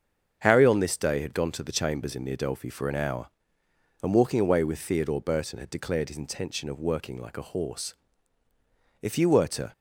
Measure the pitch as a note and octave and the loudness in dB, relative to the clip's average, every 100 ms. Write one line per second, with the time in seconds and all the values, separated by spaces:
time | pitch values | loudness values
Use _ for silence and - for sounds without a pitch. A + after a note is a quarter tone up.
0 | _ _ _ _ G#2+ A#2 C3+ G#2 F#2 - | _ _ _ _ 6 8 8 6 2 0
1 | E2 D2 D2 - E2+ D#2 D#2+ - E2 D2 | -2 -2 -2 -2 -2 -4 -6 -2 -2 -2
2 | C#2 C2 C2 C2 C#2 C2+ B1 - C#2 C#2+ | -4 -6 -6 -4 -4 -4 -8 -6 -4 -2
3 | C#2+ B1 A#1 _ _ _ _ _ _ _ | -2 -4 -10 _ _ _ _ _ _ _
4 | F#2 G#2+ B2 B2 F#2 F2+ D#2+ D#2 - E2+ | 2 4 4 2 4 4 2 -2 -2 -2
5 | D#2 C#2+ - D#2+ D#2 - C#2+ E2 - E2 | 0 -2 -2 -2 -4 -10 -10 -10 -4 -2
6 | C#2+ D2 C#2+ - F2 - D2+ C#2 D#2+ D#2 | -2 -8 -10 -8 -8 -6 -8 -4 -2 -2
7 | - B1+ A#1 - - F#2+ D2 - - - | -6 -12 -10 -12 -8 -6 -6 -6 -12 -14
8 | _ _ _ _ _ _ _ _ _ _ | _ _ _ _ _ _ _ _ _ _
9 | A2 - E3+ C3+ D#2+ - A#1+ _ | -6 2 6 6 4 -4 -8 _